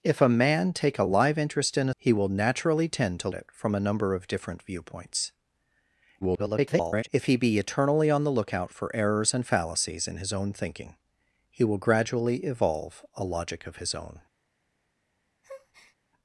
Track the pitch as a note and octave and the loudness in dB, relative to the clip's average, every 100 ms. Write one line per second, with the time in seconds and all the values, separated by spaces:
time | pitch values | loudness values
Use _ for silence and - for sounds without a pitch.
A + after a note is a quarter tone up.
0 | F3+ C#3+ C3 A#2 C3+ D#3 F#3 - D3 - | 0 4 6 6 4 4 0 0 0 2
1 | F#2 G2 C3+ D#3 D3 - - - C3+ - | 2 4 4 2 -2 -2 0 0 0 0
2 | C#3+ G#2+ G2 G2 A2 C3 E3+ D#3 E3 - | 2 2 2 2 0 0 0 0 0 0
3 | A2 F2 G2 F#2 - - A2 G2+ G2+ G#2 | -2 -2 -6 -6 -12 -6 -2 0 0 0
4 | G2+ F#2 - G2 - E2+ - F2+ - F2 | 0 -2 -4 -6 -6 -12 -10 -10 -10 -16
5 | F2 - - _ _ _ _ _ _ _ | -10 -8 -8 _ _ _ _ _ _ _
6 | _ _ F#2+ F#2 G2+ A2 C3+ - E2+ G2+ | _ _ -2 0 0 0 2 2 2 -2
7 | - B2+ - B2 A#2 G#2+ - - C#3 D3+ | 0 0 2 2 4 2 0 0 2 2
8 | D#3 D3 D3 B2 G#2 F#2+ F2+ - G2 A#2 | 4 2 2 0 0 -4 -4 -6 -6 0
9 | G#2 G#2+ A2 B2+ A#2+ G#2 E2 E2 - E2 | 0 2 0 -2 0 0 0 -4 -4 -6
10 | - E2+ G2 G2+ G2+ F#2+ F2+ - - - | -8 -8 -6 -4 -4 -4 -8 -8 -16 -18
11 | _ _ _ _ _ - A#2 G2+ A#2+ A2 | _ _ _ _ _ 0 2 2 4 2
12 | A2+ B2 A#2 B2 F3+ A#2+ F#2 D#2 D2+ - | 2 -2 -2 -2 -4 0 0 0 -6 -14
13 | - - F#2+ E2+ E2+ E2 F#2 - F2+ D#2+ | -18 -8 -4 -4 -6 -10 -12 -10 -8 -8
14 | D#2+ D#2 _ _ _ _ _ _ _ _ | -10 -18 _ _ _ _ _ _ _ _
15 | _ _ _ _ _ C5+ _ _ _ _ | _ _ _ _ _ -20 _ _ _ _
16 | _ _ | _ _